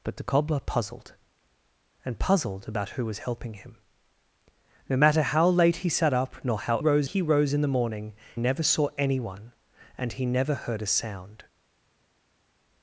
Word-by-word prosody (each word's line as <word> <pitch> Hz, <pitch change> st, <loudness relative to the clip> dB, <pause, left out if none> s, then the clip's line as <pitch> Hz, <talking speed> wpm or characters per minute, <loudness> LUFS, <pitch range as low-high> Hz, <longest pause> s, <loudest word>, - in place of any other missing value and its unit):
But -, -, -6 dB
the -, -, -8 dB
cobbler 145 Hz, +3 st, +1 dB
puzzled 120 Hz, -2 st, -5 dB, 0.9 s
and 125 Hz, -3 st, -6 dB
puzzled 125 Hz, -, 0 dB
about 105 Hz, -2 st, -5 dB
who 125 Hz, -, -1 dB
was 110 Hz, -2 st, -5 dB
helping 120 Hz, -2 st, -6 dB
him. 100 Hz, -, -17 dB, 1.1 s
No 130 Hz, -, +1 dB
matter 150 Hz, +3 st, +6 dB
how 155 Hz, +3 st, +3 dB
late 175 Hz, 0 st, +4 dB
he -, -, +2 dB
sat 160 Hz, -1 st, +3 dB
up, 130 Hz, 0 st, -2 dB
nor 120 Hz, -5 st, -1 dB
how 115 Hz, +1 st, -1 dB
rose 145 Hz, -3 st, +2 dB
he 165 Hz, +8 st, -2 dB
rose 150 Hz, -4 st, +2 dB
in 145 Hz, -, +2 dB
the 140 Hz, -2 st, 0 dB
morning, 110 Hz, -4 st, -3 dB, 0.2 s
never 130 Hz, +6 st, 0 dB
saw 150 Hz, -2 st, +3 dB
anyone, 120 Hz, -5 st, -3 dB, 0.4 s
and 125 Hz, -2 st, -4 dB
he 130 Hz, -1 st, -4 dB
never 130 Hz, +4 st, +1 dB
heard 115 Hz, -5 st, -5 dB
a 105 Hz, -, +2 dB
sound. 105 Hz, -1 st, -4 dB
130 Hz, 165 wpm, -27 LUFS, 115-150 Hz, 1.1 s, matter